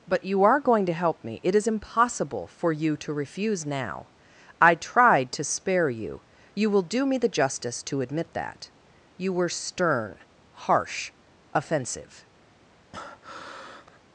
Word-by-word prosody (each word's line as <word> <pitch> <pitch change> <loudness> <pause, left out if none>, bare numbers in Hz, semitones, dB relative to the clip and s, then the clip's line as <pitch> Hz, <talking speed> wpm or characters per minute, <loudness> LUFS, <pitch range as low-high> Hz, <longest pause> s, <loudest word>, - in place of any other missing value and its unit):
But 185 -2 0
you 195 +1 +1
are 220 +8 +7
going 235 -8 +3
to 175 - 0
help 165 -1 -2
me. 110 -1 -10
It 180 +4 +1
is 210 +1 +3
impossible 230 - -1
for 170 - -2
you 155 -1 -1
to 150 - -7
refuse 185 +6 -4
now. 135 -5 -6 0.5
I 170 +1 +9
tried 185 - +5
to 155 - -4
spare 170 +4 0
you. 110 -4 -9 0.3
You 215 +2 +1
will 200 -1 +4
do 235 +10 -2
me 265 -1 +1
the 240 -2 +1
justice 130 - -2
to 140 -2 -4
admit 150 +6 -5
that. - - -9 0.4
You 190 +1 -4
were 180 -1 0
stern, 150 - -2 0.3
harsh, - - -1 0.4
offensive. - - -4
175 Hz, 145 wpm, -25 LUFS, 145-210 Hz, 0.5 s, I